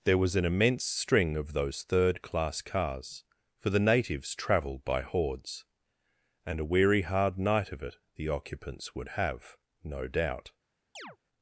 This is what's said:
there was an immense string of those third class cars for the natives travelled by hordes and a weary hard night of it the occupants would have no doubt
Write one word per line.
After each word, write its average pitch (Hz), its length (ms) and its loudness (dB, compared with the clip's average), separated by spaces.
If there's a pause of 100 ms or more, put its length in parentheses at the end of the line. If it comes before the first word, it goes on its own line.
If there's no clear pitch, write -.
there 95 140 6
was 92 180 2
an 90 100 4
immense 107 380 2
string 87 540 0
of 73 180 -4
those 71 300 -2
third 92 380 2
class 80 400 -4
cars 71 640 -6 (340)
for - 100 -4
the 101 100 4
natives 107 560 2
travelled 69 500 -2
by 65 160 0
hordes 67 640 -4 (800)
and 80 160 -4
a 78 40 -2
weary 95 360 6
hard 95 360 0
night 101 360 0
of 71 100 -10
it 65 140 -10 (180)
the 76 140 -4
occupants - 680 -6
would 67 140 -8
have 76 480 -4 (260)
no 69 240 -6
doubt 67 460 -2 (880)